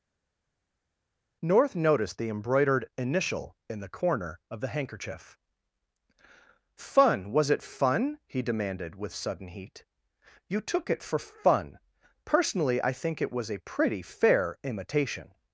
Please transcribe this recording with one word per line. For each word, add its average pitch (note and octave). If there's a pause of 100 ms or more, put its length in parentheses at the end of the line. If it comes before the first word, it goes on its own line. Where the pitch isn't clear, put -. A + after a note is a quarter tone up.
(1400)
North G#3
noticed D3+
the A2+
embroidered B2+
initial B2+ (140)
in G#2+
the G2
corner G#2 (100)
of A2+
the B2
handkerchief. G#2+ (1400)
"Fun! B2
Was C#3+
it C#3+
fun?" G3+
he B2+
demanded G2
with G2
sudden F#2+
heat. F#2 (640)
"You G#3
took -
it -
for -
fun. G2 (480)
Personally D#3
I C3
think E3
it C3+
was A#2
a G#2
pretty B2
fair G2+
imitation." B2 (200)